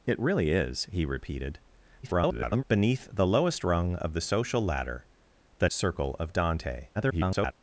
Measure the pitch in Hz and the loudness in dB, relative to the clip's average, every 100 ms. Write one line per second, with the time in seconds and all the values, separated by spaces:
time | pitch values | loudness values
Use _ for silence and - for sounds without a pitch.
0 | - 107 135 190 78 90 64 65 - 90 | -2 0 0 2 2 2 0 -4 -4 -2
1 | 73 67 - 69 67 - - - - - | -2 -2 -6 -6 -6 -10 -18 -20 -20 -20
2 | - 87 127 - - 120 - 104 107 131 | -2 2 2 0 -2 -2 2 2 4 0
3 | - - 92 113 175 - 90 85 87 90 | -4 0 4 4 2 0 0 2 2 -2
4 | 82 80 - 101 127 120 101 69 62 62 | -4 -4 0 -2 0 0 0 -2 -4 -10
5 | - _ _ _ _ _ 90 - 98 78 | -14 _ _ _ _ _ 0 2 -2 0
6 | 69 - 82 92 85 82 - 62 76 104 | -2 -2 -2 0 2 0 -2 -8 -6 -2
7 | 131 82 92 92 101 - | 0 2 0 2 -2 -2